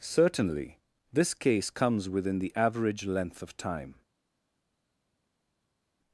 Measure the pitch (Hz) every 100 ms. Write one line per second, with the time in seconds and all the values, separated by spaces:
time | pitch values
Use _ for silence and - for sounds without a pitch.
0 | - - 170 - 92 73 64 - _ _
1 | _ 135 175 - 139 107 - - 123 110
2 | 92 95 95 95 92 113 113 117 113 104
3 | 101 95 87 - 87 - 98 80 67 65
4 | _ _ _ _ _ _ _ _ _ _
5 | _ _ _ _ _ _ _ _ _ _
6 | _